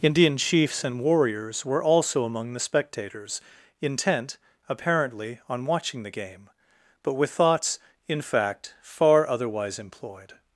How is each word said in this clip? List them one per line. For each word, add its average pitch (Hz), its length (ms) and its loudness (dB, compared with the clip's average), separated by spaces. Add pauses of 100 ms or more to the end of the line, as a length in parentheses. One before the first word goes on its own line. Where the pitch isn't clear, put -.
Indian 156 340 4
chiefs 156 480 0
and 123 160 -6
warriors 117 640 0
were 139 200 -2
also 160 400 4
among 117 300 -6
the 123 60 -8
spectators, 107 800 -4 (420)
intent, 139 560 -2 (300)
apparently, 123 800 -2
on 127 200 -6
watching 156 340 -4
the 104 80 -12
game, 95 400 -12 (540)
but 139 100 -2
with 139 160 0
thoughts, - 480 2 (300)
in 151 160 -4
fact, 104 580 -2
far 156 480 4
otherwise 107 480 -4
employed. 98 560 -16 (220)